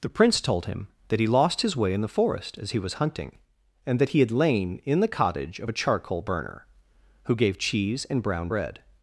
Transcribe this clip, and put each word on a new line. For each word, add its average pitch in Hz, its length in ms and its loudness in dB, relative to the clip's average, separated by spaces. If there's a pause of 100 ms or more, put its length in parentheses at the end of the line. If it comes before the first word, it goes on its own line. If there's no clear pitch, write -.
The - 80 -6
Prince - 320 4
told 90 260 0
him: 98 220 -8 (180)
That 110 120 2
he 113 80 4
lost 135 340 4
his 202 140 -2
way 101 180 2
in 101 80 0
the 110 60 -2
forest - 500 -2
as 101 140 -8
he 117 80 -2
was 92 160 -6
hunting, 147 420 -4 (480)
and 127 140 0
that 135 100 4
he 160 100 2
had 117 120 4
lain 113 520 0
in 147 160 2
the 220 80 2
cottage 90 520 -2
of 117 120 -6
a 113 40 -6
charcoal 95 480 -2
burner, 82 460 -6 (580)
who 120 100 2
gave 104 220 2
cheese 107 480 -2
and 127 180 -2
brown 87 260 -2
bread. 87 400 -6 (180)